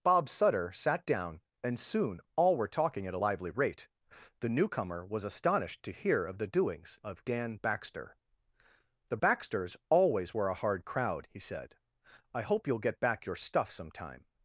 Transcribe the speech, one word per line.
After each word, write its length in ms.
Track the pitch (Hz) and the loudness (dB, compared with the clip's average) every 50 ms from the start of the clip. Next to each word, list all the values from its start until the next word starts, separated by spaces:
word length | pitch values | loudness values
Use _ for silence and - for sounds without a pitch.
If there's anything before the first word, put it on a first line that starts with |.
| _ | _
Bob 240 | 180 185 180 156 | 6 6 6 4
Sutter 440 | - - - 208 208 127 95 87 87 | 2 2 4 4 4 4 4 -2 -2
sat 340 | - - - 151 156 175 _ | -4 -2 0 0 0 0 _
down, 360 | - 135 98 90 85 80 85 _ _ _ _ - | -2 0 0 0 -6 -8 -12 _ _ _ _ -4
and 160 | 123 120 117 | -4 -4 -4
soon 400 | - - - 220 196 117 90 85 - _ _ | -6 -2 0 0 0 0 -2 -8 -14 _ _
all 220 | - 170 185 180 | 4 4 4 4
were 100 | 131 107 | 2 0
talking 380 | - - 160 156 160 - 104 95 | -2 0 0 0 0 0 -4 -4
at 80 | 92 90 | -4 -2
a 60 | |
lively 340 | 92 98 104 101 80 90 85 | 2 2 2 0 0 -4 -6
rate. 380 | 80 117 139 113 - - - _ _ _ _ _ - - - - _ _ | 0 0 0 0 0 -6 -18 _ _ _ _ _ -20 -20 -20 -20 _ _
The 100 | - 117 | -4 -2
newcomer 560 | 117 135 196 214 - - 101 90 87 87 90 | 2 2 0 0 0 -4 -4 -4 -6 -8 -6
was 200 | 98 107 110 95 | -4 -4 -4 -4
astonished 580 | 101 - - - 165 196 180 95 80 - _ - | -4 -8 0 0 2 2 2 -2 -4 -8 _ -10
to 80 | 107 | -10
hear 340 | 92 - - 202 156 104 85 | -10 -4 0 0 2 2 0
of 140 | 85 95 98 | -2 -4 -6
the 80 | 110 | -6
doings 540 | 98 - 180 190 110 82 76 82 - - - - | 0 0 0 2 2 -2 -6 -12 -16 -16 -12 -10
of 220 | 107 92 - _ | -12 -12 -8 _
Dan 320 | - 120 120 120 117 110 | -4 -2 -2 -2 -6 -8
Baxter. 580 | - - 113 104 - - - - 80 60 - - _ _ _ _ _ _ _ _ _ _ _ _ _ _ _ _ _ _ _ | -2 -2 -2 -2 -2 -4 -10 -10 -10 -12 -12 -16 _ _ _ _ _ _ _ _ _ _ _ _ _ _ _ _ _ _ _
"The 80 | 120 | -2
Baxters 600 | 107 - 190 240 - - - - 101 90 87 - - _ | 2 4 2 2 2 -2 -4 -2 -2 -2 -4 -8 -14 _
always 460 | _ 156 175 190 175 117 98 90 85 - | _ 6 6 6 6 4 2 -2 -2 -2
were 160 | 110 101 95 | 0 0 0
a 40 | 92 | 0
hard 300 | - - 107 101 92 - | 0 0 0 0 0 -4
crowd," 440 | - - 143 123 107 87 73 - _ | -4 -2 -2 0 0 -2 -4 -6 _
he 80 | _ 101 | _ -12
said. 360 | - - 95 76 64 - - _ _ _ _ _ _ - - - _ _ - | -8 -6 -8 -8 -8 -12 -18 _ _ _ _ _ _ -20 -20 -20 _ _ -6
"I 80 | 120 | -6
hope 260 | 107 - 208 214 - | 0 0 0 0 2
you'll 120 | 139 120 110 | 0 0 2
get 200 | 104 117 104 _ | 2 -2 0 _
back 260 | - 123 113 - - | 0 0 0 -2 -4
your 100 | 101 87 | -6 -6
stuff 360 | - - - - 156 113 - | -6 -6 0 0 0 0 0
some 180 | - - 85 78 | -6 -12 -12 -12
time." 360 | - - 95 71 64 65 - _ _ _ | -10 -12 -12 -12 -12 -16 -20 _ _ _